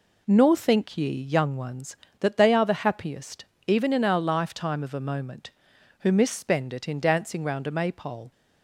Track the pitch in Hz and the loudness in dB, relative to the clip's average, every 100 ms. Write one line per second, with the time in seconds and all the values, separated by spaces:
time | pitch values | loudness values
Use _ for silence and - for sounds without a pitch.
0 | _ _ - 202 277 320 - 220 - - | _ _ 2 6 6 4 4 2 0 -6
1 | 139 135 135 160 147 131 127 127 135 - | -4 -4 0 0 0 -4 -8 -10 -14 -18
2 | _ _ 196 202 214 226 214 190 214 202 | _ _ -2 4 6 6 2 0 0 -2
3 | 160 135 - - - _ - 214 269 262 | -10 -10 -14 -20 -20 _ 0 0 2 0
4 | 220 180 165 160 165 - 170 147 139 139 | 2 0 0 -2 -4 -6 -6 -4 -6 -6
5 | 135 139 131 127 - _ _ _ _ _ | -6 -6 -8 -14 -18 _ _ _ _ _
6 | 190 190 254 - - 160 131 127 - 147 | 2 4 2 0 -2 -2 -2 -8 -6 0
7 | 160 160 - 170 151 135 139 156 175 - | 2 2 -2 -6 -6 -4 -4 -4 -4 -6
8 | 143 117 117 _ _ _ | -12 -12 -16 _ _ _